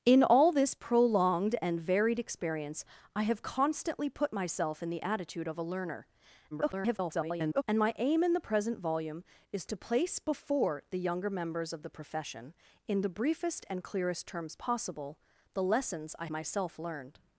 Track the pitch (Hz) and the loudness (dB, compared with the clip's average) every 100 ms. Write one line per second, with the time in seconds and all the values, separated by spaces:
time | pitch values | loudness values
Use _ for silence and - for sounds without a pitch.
0 | - 262 269 254 330 294 269 - - 240 | 8 8 10 8 8 6 2 0 2 4
1 | 240 208 180 175 202 226 180 170 160 190 | 6 6 4 4 2 0 0 -2 2 2
2 | 220 233 - - 165 156 147 160 - - | 4 0 -4 -6 -4 -2 -4 -8 -12 -20
3 | - 208 220 220 - - 285 302 - - | -8 -2 0 0 -2 2 2 2 -4 -2
4 | 285 - 294 208 180 - 156 156 170 170 | -4 0 -2 0 -2 0 -2 -2 -4 -4
5 | 180 214 175 165 165 160 165 185 180 120 | -2 -2 -4 -6 -6 -4 -4 -4 -4 -8
6 | - _ - - _ 151 294 190 202 214 | -12 _ -20 -20 _ -4 -2 0 -2 -2
7 | 175 170 160 170 156 277 247 220 214 - | -2 -2 -4 -2 0 0 0 2 2 2
8 | 254 320 349 349 - 214 208 226 170 160 | 0 2 2 0 0 0 0 -4 -2 -2
9 | 160 156 - - _ 196 - 208 - 240 | -2 -8 -12 -20 _ -8 -6 -8 0 0
10 | 359 - - 294 - 285 190 143 _ 185 | 0 -2 -4 -6 -2 0 2 -2 _ -4
11 | 180 175 202 190 165 165 165 160 156 - | -2 -2 -2 -4 -4 -4 -6 -8 -10 -12
12 | 151 156 147 117 127 - - _ - 202 | -8 -6 -6 -12 -14 -18 -20 _ -2 -2
13 | 190 175 262 320 339 - - 185 - 196 | 0 -2 -2 0 -4 -4 -8 -8 -4 -2
14 | 180 175 - 175 160 - - 240 - 156 | -2 -4 -6 -8 -8 -8 -4 -2 -4 -8
15 | 143 156 _ _ _ 196 185 233 - 165 | -10 -12 _ _ _ -2 0 0 0 -8
16 | 156 - 160 156 156 202 180 - 170 156 | -8 -10 -6 -6 -4 -4 -4 -6 -8 -8
17 | 131 - _ | -10 -18 _